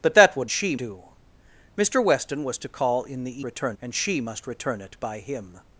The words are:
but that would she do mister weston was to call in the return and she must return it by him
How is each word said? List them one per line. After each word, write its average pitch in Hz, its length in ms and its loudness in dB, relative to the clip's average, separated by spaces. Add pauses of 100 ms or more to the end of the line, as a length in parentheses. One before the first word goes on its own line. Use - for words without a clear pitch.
but 160 140 2
that 202 200 10
would 131 160 -4
she 185 280 -2
do 110 300 -10 (680)
mister 208 240 2
weston 147 440 2
was 127 140 -4
to 139 100 -10
call 123 360 0
in 127 200 -8
the 127 200 -8
return 120 380 -4
and 120 140 -10
she 180 260 0
must 113 260 -8
return 120 340 -4
it 95 200 -16
by 110 200 -6
him 98 400 -10 (200)